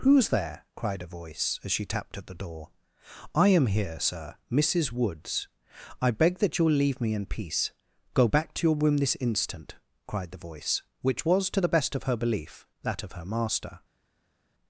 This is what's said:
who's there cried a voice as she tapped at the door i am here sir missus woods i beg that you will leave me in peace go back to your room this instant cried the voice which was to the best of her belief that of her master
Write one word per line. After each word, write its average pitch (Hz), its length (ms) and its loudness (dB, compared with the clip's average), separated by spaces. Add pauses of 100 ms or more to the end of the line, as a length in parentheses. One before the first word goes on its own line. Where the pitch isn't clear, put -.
who's 269 280 6
there 80 360 -2 (100)
cried 98 280 -4
a 85 120 -10
voice 85 480 -6
as 101 80 -4
she 104 140 -2
tapped - 320 -6
at 98 80 -10
the 92 80 -14
door 82 380 -10 (640)
i 175 140 6
am 165 180 6
here 95 320 0
sir 80 380 -6 (120)
missus 147 420 0
woods 107 560 -4 (540)
i 127 80 4
beg 160 300 2
that 185 180 0
you 165 80 2
will 160 80 4
leave 143 260 2
me 113 140 0
in 101 140 -2
peace - 420 -4 (460)
go 123 120 6
back 151 300 0
to - 120 0
your 156 100 4
room 147 220 2
this 139 200 0
instant 107 560 -4 (320)
cried 92 240 -6
the 85 140 -12
voice - 380 -6 (180)
which 127 240 -2
was 185 240 2
to - 120 2
the 170 140 6
best 151 200 2
of 135 80 -2
her 127 120 2
belief 110 520 -2 (160)
that - 200 -2
of 95 100 -10
her 85 120 -8
master 101 540 -2 (920)